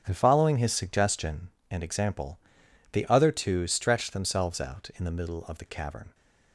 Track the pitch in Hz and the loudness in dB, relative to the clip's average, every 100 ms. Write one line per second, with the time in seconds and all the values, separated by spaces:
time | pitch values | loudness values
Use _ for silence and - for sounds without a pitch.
0 | - 92 123 147 156 135 117 - 92 - | -4 4 6 6 6 4 2 0 -2 2
1 | 101 - 80 76 87 _ _ 90 80 - | 2 2 -4 -6 -12 _ _ -6 -4 0
2 | 104 85 71 87 _ _ _ _ _ 101 | 0 -2 -8 -10 _ _ _ _ _ -4
3 | - 123 156 - - 90 87 - - 117 | 4 6 6 2 -2 0 0 -2 0 0
4 | - 98 95 95 90 - 67 95 - - | -2 -6 -2 0 -2 -4 -8 -10 -16 -6
5 | 87 85 85 85 - 80 - - 73 - | -4 -4 -4 -8 -10 -14 -12 -8 -8 -10
6 | - _ _ _ _ | -18 _ _ _ _